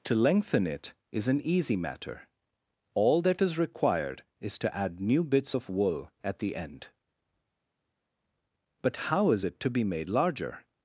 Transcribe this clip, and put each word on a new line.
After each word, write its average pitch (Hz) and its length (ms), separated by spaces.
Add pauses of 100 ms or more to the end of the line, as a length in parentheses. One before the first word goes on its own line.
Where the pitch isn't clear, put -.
To 123 100
lengthen 131 500
it 73 280 (180)
is 107 160
an 135 140
easy 170 340
matter: 73 520 (680)
all 127 280
that 180 200
is 165 180
required 85 640 (160)
is - 180
to - 180
add 92 240
new 120 240
bits 139 320
of 123 160
wool 92 400 (140)
at 98 160
the 101 160
end. 73 320 (1900)
But - 140 (140)
how 175 220
is 95 140
it 90 180
to 131 80
be 120 140
made 85 260
larger?" 117 560 (180)